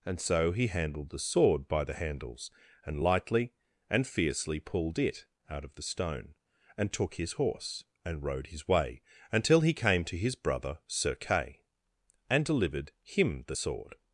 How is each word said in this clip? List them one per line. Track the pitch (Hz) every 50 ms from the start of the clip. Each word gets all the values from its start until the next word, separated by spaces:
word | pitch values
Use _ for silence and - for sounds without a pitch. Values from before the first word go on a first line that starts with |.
| _
And | - 92 85
so | - - 87 82 82 85
he | 87 113 127
handled | 107 85 87 80 78 73 76 73 73
the | - -
sword | - - - 180 165 110 78 71 67
by | _ - 76 73
the | 71
handles, | 73 - 87 78 73 65 - 62 58 - - - _ _ - - - _ _
and | - 76 71
lightly | 78 87 92 92 - - 113 117 120 120 _ _ _ _ _ _ _ _
and | - 120 135
fiercely | - - - 87 73 62 - - 80 78 78
pulled | - - - 90 82 82 82 -
it | 147 - - - - _ _ _ _ -
out | 78 73 71
of | 67 _
the | -
stone, | 78 - - - 92 82 76 62 - - - _ _ _ _ _ _ _ -
and | - 104 101
took | - - 104 87 -
his | - 85 - -
horse | - 139 98 - - - - - - - _ _ _ _
and | 85 82 73 69
rode | 71 67 67 67 -
his | - 73 - -
way | 92 85 76 60 62 - _ _ - - - -
until | - 110 - - 160 165
he | 156 165 156
came | - 101 107 92 87 82
to | - -
his | 85 101 127 -
brother | _ - 78 65 64 - 67 71 - _
Sir | - - - - 85 64
Kay, | - - - 101 85 65 - - _ _ _ _ _ _ _ _ _ _ _ _ _ _ _
and | 127 147 151
delivered | - 156 - 92 78 76 69 73 - _ _
him | _ - - - 185 120 73 65 62 -
the | 69
sword. | - - 78 64 50 50 - - _ _ _